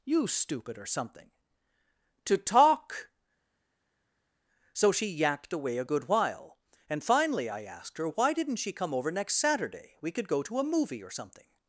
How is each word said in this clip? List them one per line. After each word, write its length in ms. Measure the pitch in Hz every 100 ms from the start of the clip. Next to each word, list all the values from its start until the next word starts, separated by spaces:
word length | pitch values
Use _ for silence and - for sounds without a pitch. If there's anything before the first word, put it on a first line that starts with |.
"You 220 | - 320 262
stupid 500 | - - 135 113 110
or 80 |
something? 440 | 101 147 117 - - _ _ _ _ _ _ _ _ _
To 120 | - 196
talk. 720 | - 233 302 302 - - - _ _ _ _ _ _ _ _ _ _ _ _ _ _ _ _
So 180 | - 208
she 260 | 190 214 156
yacked 360 | 151 143 -
away 260 | 165 139 120
a 60 |
good 260 | 127 147 127
while, 480 | 220 165 95 - - _ _ _
and 160 | 151
finally 460 | - 262 320 220 117
I 160 | 104
asked 340 | 101 87 - -
her 100 | 196
why 240 | 233 262
didn't 240 | 320 294 233
she 160 | 208
come 220 | - 180
over 160 | 131 139
next 260 | 185 202 -
Saturday, 600 | 302 285 139 87 - _
we 120 | 160
could 160 | 202 202
go 140 | 143
to 140 | 143 240
a 60 |
movie 380 | 285 330 269 117
or 80 | 92
something." 360 | - 104 - _ _